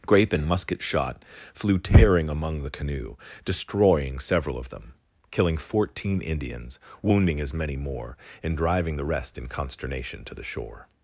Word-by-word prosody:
Grape 105 0 +5
and 75 - +1
musket 90 +3 +2
shot - - -2 0.3
flew 100 -3 +1
tearing 90 -5 +7
among 75 0 -4
the 70 - -7
canoe, 70 -1 -7 0.3
destroying 75 -10 +4
several 70 - +1
of - - -10
them, - - -16 0.4
killing 85 -3 +1
fourteen 100 +2 -2
Indians, 65 -5 -7 0.2
wounding 95 -7 +3
as 75 -1 -5
many 75 -4 -4
more, 70 -2 -8 0.3
and 80 0 -3
driving 80 -1 0
the 70 - -5
rest 80 +2 -4
in - - -10
consternation 65 +1 -5
to - - -11
the - - -13
shore. - - -9
80 Hz, 160 wpm, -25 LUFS, 70-90 Hz, 0.4 s, tearing